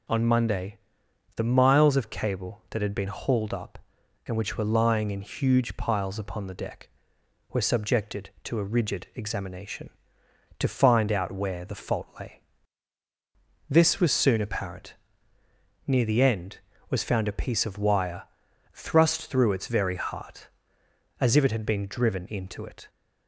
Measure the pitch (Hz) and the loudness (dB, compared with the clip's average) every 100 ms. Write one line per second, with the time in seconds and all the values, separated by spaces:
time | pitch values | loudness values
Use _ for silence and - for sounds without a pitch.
0 | - 113 117 117 113 95 95 - _ _ | 0 2 4 4 2 0 -4 -10 _ _
1 | _ _ _ - 113 127 131 143 151 135 | _ _ _ -4 2 4 6 8 6 4
2 | - - 107 95 92 98 _ 107 104 101 | -2 -4 -4 -4 -8 -12 _ -2 -2 -2
3 | 98 - - 123 107 92 - - _ _ | -4 -4 0 0 0 -6 -8 -16 _ _
4 | _ _ - 113 107 - 107 110 117 110 | _ _ -4 -2 -2 -2 0 4 4 2
5 | 107 98 101 - 131 127 120 - - 104 | 0 -4 -8 -2 4 4 2 -4 -2 0
6 | 98 101 104 107 95 92 95 - - _ | -2 -6 -6 -6 -8 -8 -10 -10 -20 _
7 | _ _ _ _ _ 127 - 120 104 120 | _ _ _ _ _ -2 0 -2 2 0
8 | 101 104 95 - - 113 101 117 104 95 | 0 -10 -10 -16 -6 -4 0 0 0 -6
9 | - - 104 104 95 92 98 - - _ | -8 -10 -6 -6 -6 -10 -12 -12 -14 _
10 | _ _ _ _ _ - - - 131 117 | _ _ _ _ _ -4 -4 4 6 6
11 | 104 95 90 95 98 87 92 - - 95 | 2 0 -2 -4 -4 -4 -8 -12 -4 -6
12 | - - 101 - _ _ _ _ _ _ | -6 -14 -14 -16 _ _ _ _ _ _
13 | _ _ _ _ _ _ _ 143 170 - | _ _ _ _ _ _ _ 4 4 2
14 | 175 - 143 113 104 - 92 90 - - | 0 2 2 2 -2 -4 -8 -10 -18 -20
15 | _ _ _ _ _ _ _ _ - 127 | _ _ _ _ _ _ _ _ -2 0
16 | 110 110 131 101 90 - _ _ _ 120 | 2 2 2 2 -6 -14 _ _ _ -4
17 | - 117 104 - - 110 107 101 104 101 | 0 0 0 -2 -2 -2 -4 0 2 2
18 | 92 87 - _ _ _ _ - - 160 | 0 -6 -14 _ _ _ _ -16 2 4
19 | 160 - - 131 117 95 - 117 95 90 | 4 0 -2 2 4 2 0 0 0 -2
20 | - 87 - - - _ _ _ _ _ | -6 -8 -10 -18 -20 _ _ _ _ _
21 | _ _ 127 131 135 110 110 104 98 - | _ _ 2 4 4 0 -2 -2 -4 0
22 | 117 95 90 104 92 - 90 - - _ | 0 0 -6 -8 -8 -10 -12 -14 -20 _
23 | _ _ | _ _